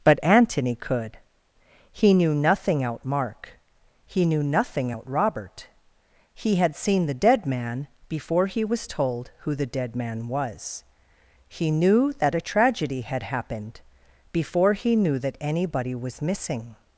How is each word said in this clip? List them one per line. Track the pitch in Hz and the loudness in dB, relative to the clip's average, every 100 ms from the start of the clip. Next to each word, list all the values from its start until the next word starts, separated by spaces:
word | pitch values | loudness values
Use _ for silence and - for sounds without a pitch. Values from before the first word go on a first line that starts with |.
But | - 147 | 6 4
Antony | 156 220 233 - 123 | 6 6 6 2 -2
could. | 117 - 123 110 - _ _ _ _ _ _ _ | -4 -2 -4 -4 -14 _ _ _ _ _ _ _
He | - 214 | 2 4
knew | 190 165 | 6 4
nothing | 147 147 190 - 151 | 2 2 2 0 0
out | 127 117 | -2 -4
Mark; | 131 143 123 - - - _ _ _ _ | -4 -2 -4 -8 -20 -20 _ _ _ _
he | _ 190 | _ 0
knew | 170 156 | 2 2
nothing | 147 156 247 - 127 | 2 0 0 -4 -4
out | 113 - | -6 -4
Robert. | 139 214 151 95 - - _ _ _ _ _ _ | -2 -2 -2 -12 -18 -20 _ _ _ _ _ _
He | - 220 | -6 0
had | 180 175 147 | 2 2 0
seen | - 196 160 | 0 0 0
the | |
dead | 131 202 254 | 2 4 4
man | 147 127 120 123 143 _ - | 0 -4 -4 -6 -10 _ -10
before | 156 - 165 190 | -8 -2 0 0
he | 226 | -2
was | 214 233 - | -2 -4 -6
told | - 135 120 123 _ | -4 -2 -2 -10 _
who | - | -6
the | 143 135 | -4 -4
dead | 135 123 | -4 -4
man | 120 117 113 117 | -6 -6 -6 -6
was. | 135 131 - - - _ _ _ _ _ _ _ | -4 -6 -8 -14 -16 _ _ _ _ _ _ _
He | - 160 | -4 0
knew | 156 180 220 277 - | 2 4 4 2 0
that | 147 | -2
a | 170 | -2
tragedy | - 208 247 233 139 131 | -2 2 2 0 -4 -6
had | 113 131 | -6 -6
happened | - 131 - 113 107 - - _ _ _ _ | -4 -6 -6 -10 -10 -14 -20 _ _ _ _
before | 170 151 175 190 | -4 -2 2 2
he | 202 233 | 2 0
knew | 226 185 135 | 2 2 0
that | 135 - | -4 -4
anybody | 151 160 180 143 123 | -4 -2 -2 -4 -4
was | 123 127 - | -6 -8 -6
missing. | 151 196 - 131 117 110 _ | -4 -4 -6 -8 -8 -18 _